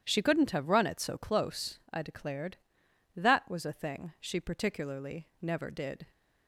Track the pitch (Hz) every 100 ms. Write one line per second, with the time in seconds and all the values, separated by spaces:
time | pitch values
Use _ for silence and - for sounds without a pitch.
0 | - - 233 311 269 160 139 208 170 -
1 | - - - 208 143 - - - _ 170
2 | 156 - 151 139 175 - _ _ _ _
3 | _ - 202 262 - 175 151 - 156 139
4 | 165 - - 175 - 175 208 - 143 135
5 | 139 147 - _ 165 165 - 147 139 -
6 | - _ _ _